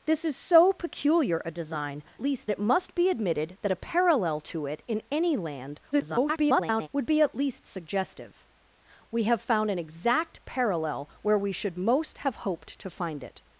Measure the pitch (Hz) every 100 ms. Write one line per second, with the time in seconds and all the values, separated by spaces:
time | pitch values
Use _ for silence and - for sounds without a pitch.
0 | - 311 330 269 - 330 370 381 - -
1 | 285 339 240 165 165 160 151 156 147 143
2 | - - 277 269 - 208 208 311 - -
3 | 359 254 196 151 160 185 196 185 - 339
4 | 370 285 175 151 - 165 143 156 - 220
5 | - 302 349 269 165 139 135 147 _ 285
6 | 151 160 294 311 - 294 196 220 156 277
7 | 240 311 302 220 285 - - 185 165 196
8 | 185 - 113 - _ _ _ _ _ -
9 | _ 233 208 233 - 214 214 185 156 165
10 | 233 269 330 - - 262 240 170 156 127
11 | 147 - 208 208 202 190 196 170 196 269
12 | 311 - 277 - 202 170 - - 185 -
13 | 170 151 123 - _